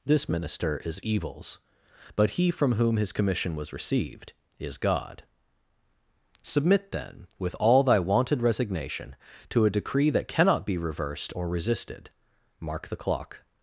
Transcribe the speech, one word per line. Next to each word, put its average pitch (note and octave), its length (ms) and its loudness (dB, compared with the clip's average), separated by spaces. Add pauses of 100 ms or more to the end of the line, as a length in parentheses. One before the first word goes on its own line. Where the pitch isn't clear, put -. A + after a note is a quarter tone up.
This D3 220 4
minister E2+ 560 -2
is E2 200 -4
evils, E2+ 560 -4 (560)
but G#2+ 160 4
he F3 200 2
from C3+ 220 2
whom A2+ 240 2
his G#2+ 140 0
commission F#2 440 0
was D2+ 180 -6
received D#2 600 -4 (260)
is C#2+ 180 -6
God. D2+ 460 -2 (1200)
Submit F3+ 480 2
then - 360 -8 (100)
with F2+ 220 -4
all B2 240 6
thy B2 160 6
wonted A2 420 2
resignation G2+ 760 -2 (340)
to A2+ 160 4
a G#2+ 40 6
decree C3+ 400 2
that A2+ 180 0
cannot E3 380 2
be F#2+ 120 0
reversed D#2 560 -4
or F2 160 -4
resisted. E2+ 640 -4 (500)
Mark D#2+ 260 -6
the F2 100 -6
clock. - 440 -4 (220)